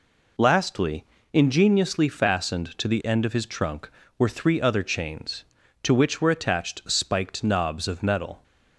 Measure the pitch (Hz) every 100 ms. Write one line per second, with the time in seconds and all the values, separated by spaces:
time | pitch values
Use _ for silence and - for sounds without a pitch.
0 | _ _ _ - 120 180 175 - 85 78
1 | _ _ _ - 139 135 208 196 185 -
2 | 147 - 104 92 - 90 82 - 110 113
3 | 110 113 113 120 110 - 85 76 - _
4 | _ _ 120 - 165 165 131 107 92 -
5 | 80 78 - - _ _ _ _ - 127
6 | 147 - 160 160 - 87 - - - -
7 | - 95 95 - 107 95 82 80 98 87
8 | 101 98 82 - _ _ _